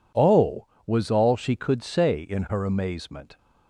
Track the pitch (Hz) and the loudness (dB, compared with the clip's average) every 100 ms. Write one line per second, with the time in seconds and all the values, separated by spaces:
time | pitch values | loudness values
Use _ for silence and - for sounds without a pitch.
0 | _ - 156 208 82 - _ _ - 113 | _ 2 4 4 2 -4 _ _ -2 -2
1 | 101 110 117 123 - 123 - 127 - - | 0 2 2 2 -2 -4 -2 -4 -2 0
2 | 170 76 82 98 90 104 98 98 92 85 | 0 0 -4 -6 -4 -4 -2 -2 -2 -6
3 | - 71 71 - _ _ | -10 -16 -18 -20 _ _